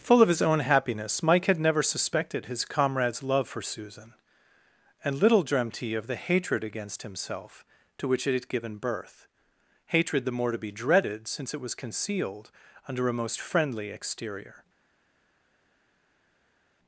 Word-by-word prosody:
Full 240 -1 +9
of 225 - +5
his 170 - +2
own 155 -1 +4
happiness, 120 -6 +2
Mike 175 +3 +5
had 190 -3 +4
never 155 -1 +3
suspected - - 0
his 125 -2 -2
comrade's 130 -4 0
love 135 -2 +1
for - - -7
Susan, 110 +2 -9 0.9
and 140 +2 -2
little 220 -3 +7
dreamt 125 -5 -1
he 115 -3 -4
of 110 0 -4
the 130 - -3
hatred 180 - 0
against 105 -2 -7
himself 100 -6 -9 0.3
to - - -4
which 130 0 +1
it 135 - +2
had 130 -1 -2
given 115 -4 -5
birth - - -6 0.6
hatred 165 -5 +2
the 130 - -2
more 120 -1 -1
to 115 - -3
be 105 -2 -8
dreaded 115 - +2
since 140 0 -5
it 150 - -5
was 125 -2 -5
concealed 115 - -4 0.4
under 125 -1 -1
a 120 - 0
most 115 -1 -3
friendly 125 - -1
exterior. - - -8
125 Hz, 155 wpm, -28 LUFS, 115-155 Hz, 0.9 s, Full